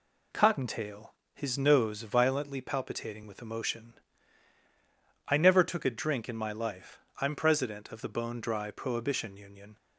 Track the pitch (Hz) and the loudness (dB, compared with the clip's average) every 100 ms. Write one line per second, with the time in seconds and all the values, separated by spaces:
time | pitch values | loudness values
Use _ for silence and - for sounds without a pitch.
0 | _ _ _ - 214 202 127 - 104 104 | _ _ _ 4 4 4 -2 -4 -6 -10
1 | 110 _ _ - 135 127 139 143 110 104 | -16 _ _ -8 -6 2 6 6 6 -2
2 | 107 123 127 135 143 139 127 139 - - | 0 4 4 2 -4 -8 -4 -6 -4 -6
3 | 113 104 104 98 110 113 110 117 117 - | -6 -10 -14 -12 -8 -4 -4 -6 -12 -20
4 | _ _ _ _ _ _ _ _ _ _ | _ _ _ _ _ _ _ _ _ _
5 | _ _ - 147 175 185 - 131 131 117 | _ _ -2 4 6 6 2 0 -2 -2
6 | 156 131 113 113 110 107 113 95 - - | -2 -2 -4 -4 -4 -2 -4 -4 -14 -20
7 | _ - 143 151 160 151 117 104 - 117 | _ -4 -2 2 2 4 0 -6 -10 -8
8 | 113 110 117 120 113 110 104 - 131 117 | -4 -4 -4 -4 -2 -2 -4 -6 -2 -2
9 | 123 139 107 98 101 98 104 107 _ | -2 -4 -6 -12 -16 -16 -18 -20 _